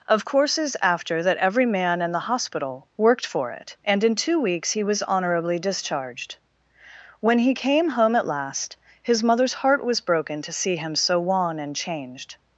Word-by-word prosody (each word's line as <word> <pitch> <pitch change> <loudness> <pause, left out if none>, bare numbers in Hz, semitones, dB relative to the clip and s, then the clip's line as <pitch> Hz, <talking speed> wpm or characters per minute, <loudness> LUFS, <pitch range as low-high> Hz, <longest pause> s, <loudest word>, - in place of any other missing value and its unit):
Of 220 -2 +3
courses 290 +1 +1
after 170 -3 +1
that 180 -1 +2
every 230 +9 +3
man 180 -5 0
in 170 0 -1
the 170 -1 -2
hospital 150 - -4
worked 230 +3 +4
for - - -3
it, - - -14
and 200 +1 +2
in 225 0 +4
two 330 +9 +1
weeks 180 - -1
he 215 -1 0
was 210 0 0
honorably 175 -2 0
discharged. 145 -9 -5 0.8
When 235 +2 +3
he 255 +3 +4
came 290 +6 +1
home 230 -2 +3
at 235 - +3
last, 140 -3 -5 0.3
his 235 -1 +1
mother's 245 +2 +3
heart 270 -1 +2
was 240 -2 +1
broken 155 -3 -1
to 170 - -10
see 180 +2 -1
him 160 -1 -7
so 175 +3 +3
wan 175 -2 -1
and 145 -1 -8
changed. 135 -6 -7
190 Hz, 180 wpm, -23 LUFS, 165-235 Hz, 0.8 s, worked